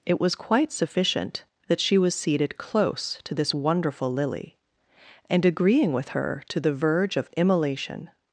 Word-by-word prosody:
It 175 0 +1
was 180 0 +2
quite 295 +8 +1
sufficient 180 - -1 0.2
that 170 0 +1
she 195 +4 +4
was 180 -2 +3
seated 150 -4 -1
close 210 -3 -1
to - - -7
this 150 -1 0
wonderful 150 -3 -1
Lily, 140 +1 -4 0.7
and 180 0 +2
agreeing 190 - +4
with - - -3
her - - -4
to - - -3
the 155 -3 +1
verge 160 +7 +1
of - - -2
immolation. 165 -6 0
170 Hz, 160 wpm, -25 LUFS, 150-185 Hz, 0.7 s, she